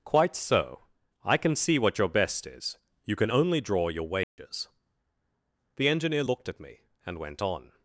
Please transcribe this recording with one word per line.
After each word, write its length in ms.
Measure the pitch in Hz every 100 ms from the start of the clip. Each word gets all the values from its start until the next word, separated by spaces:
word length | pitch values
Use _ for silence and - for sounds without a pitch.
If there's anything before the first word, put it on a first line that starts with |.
"Quite 320 | - 151 175
so. 440 | - - 110 65 65 _ _ _ _
I 140 | - 143
can 180 | 165
see 220 | 151 - 151
what 200 | 107 -
your 120 | 95
best 380 | 107 92 - -
is. 300 | 64 - - _ _
You 100 | -
can 160 | 104 107
only 320 | 123 175 165
draw 280 | 104 95 85
your 180 | 80 80
wages." 600 | 95 92 - - - - _ _ _ _ _ _ _ _ _ _ -
The 120 | 139
engineer 360 | 160 160 147
looked 280 | 131 127 -
at 100 | -
me 220 | 76 - _ _ -
and 120 | 85
went 240 | 76 76
on. 300 | 98 82 62 _